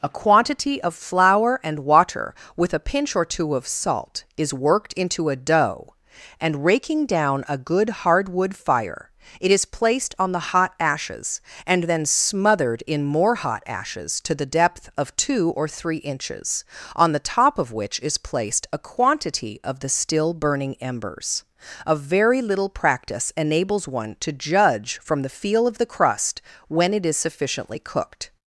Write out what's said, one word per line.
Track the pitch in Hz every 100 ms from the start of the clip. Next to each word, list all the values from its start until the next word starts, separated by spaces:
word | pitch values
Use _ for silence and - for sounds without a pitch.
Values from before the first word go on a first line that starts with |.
A | 143
quantity | - 214 208 233 285 285 277
of | 175
flour | - - 180 185 202 233 262
and | 160 151
water, | 135 151 180 - - - - -
with | 175
a | 156
pinch | - 277 294
or | 196
two | 165 - 156
of | 135 -
salt, | - 190 117 - - -
is | - 151
worked | 135 143 196 -
into | - 180 - 160
a |
dough, | 135 131 160 117 76 - _ _ - - -
and, | 165 147
raking | 156 240 - 311
down | 285 175 143 139 -
a |
good | 143 131 180 220
hardwood | 208 180 175 196 180 185
fire, | 190 - 127 101 - - _ - -
it | 185
is | 196
placed | - - 226 254 - -
on | 190
the | 180 -
hot | 185 185 -
ashes, | 160 143 - - - - - - -
and | 180
then | 170 165 151
smothered | - - 196 208 208 131 113 -
in | 151
more | 143 151 202
hot | 240 139 110 -
ashes | 104 - 92 80 -
to | -
the | 156 135
depth | 160 175 - - -
of | 139
two | - - 262 170
or | - 151
three | - 170 160
inches, | 143 139 - - - - - - -
on | - 165
the | 147
top | - - 269 240
of | 123
which | 110 104 -
is | 120 -
placed | - 139 107 - -
a | 151
quantity | - - 247 302 170 - 110 104
of | - 135
the | 135
still | - - 156 160
burning | 165 151 139 135 -
embers. | 127 123 104 - - - _ _ - -
A | -
very | 156 143 185 220 262
little | 226 196 196
practice | - 156 127 - - - -
enables | 151 156 196 208 147
one | 127 110 107
to | -
judge | 143 147 185 202 113 107 -
from | - 147
the | 135
feel | - 202 220 240
of | 226
the |
crust | 233 - 151 104 - - - - _
when | 160 180
it | 208
is | 170 151
sufficiently | 165 - 135 - - 113
cooked. | - - - - - _ _